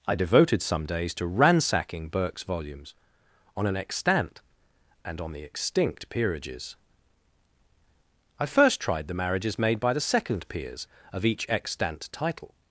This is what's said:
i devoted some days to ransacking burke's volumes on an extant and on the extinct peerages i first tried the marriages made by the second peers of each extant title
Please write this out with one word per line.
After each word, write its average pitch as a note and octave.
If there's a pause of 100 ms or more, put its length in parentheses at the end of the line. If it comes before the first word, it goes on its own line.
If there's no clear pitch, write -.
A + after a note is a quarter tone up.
i F2
devoted G2
some D#2
days E2+
to F2
ransacking F#2
burke's F2+
volumes D2 (600)
on G#2
an G2
extant - (640)
and E2
on D#2+
the D2+
extinct -
peerages D2 (1600)
i D3
first -
tried D#2
the F2
marriages F#2
made A2+
by B2
the D3
second C3
peers C2 (260)
of F#2+
each A2
extant -
title - (140)